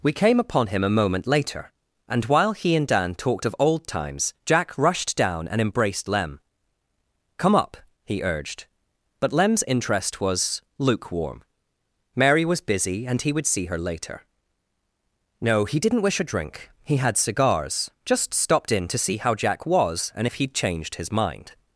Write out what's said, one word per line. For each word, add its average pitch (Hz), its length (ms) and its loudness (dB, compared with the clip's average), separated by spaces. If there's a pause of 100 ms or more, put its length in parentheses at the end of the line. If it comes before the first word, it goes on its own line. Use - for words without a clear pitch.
We 151 100 2
came 233 260 4
upon 135 280 2
him 98 160 0
a 98 60 2
moment 101 380 2
later 131 440 -2 (380)
and 120 160 0
while 156 260 4
he 180 240 0
and 151 120 0
Dan 90 280 2
talked 120 300 -2
of 113 140 -2
old 156 280 2
times 71 460 -6 (120)
Jack 160 320 2
rushed 165 380 2
down 85 320 0
and 110 140 -2
embraced 107 480 -2
Lem. 90 320 -2 (1000)
"Come 190 160 4
up," - 240 0 (280)
he 101 180 -4
urged, 78 420 -6 (540)
but 135 140 -2
Lem's 202 340 2
interest 113 540 -2
was 95 400 -2 (160)
lukewarm. 90 680 -2 (720)
Mary 143 300 4
was 170 240 -2
busy 98 360 -2
and 123 160 -2
he 147 120 -2
would 151 120 -4
see 92 200 0
her 87 120 -4
later. 85 480 -8 (1160)
No, 110 240 2
he 139 140 -2
didn't 220 220 2
wish 196 180 0
a 190 40 -2
drink. - 480 -6 (120)
He 143 140 0
had 127 200 0
cigars. 101 720 0 (140)
Just - 280 0
stopped - 380 2
in 92 160 2
to 120 100 -4
see 98 200 -2
how 117 180 0
Jack 104 300 -2
was 117 500 0
and 113 100 -2
if 120 120 -2
he'd 135 180 -2
changed 82 420 -4
his 85 160 -8
mind. 101 460 -4 (180)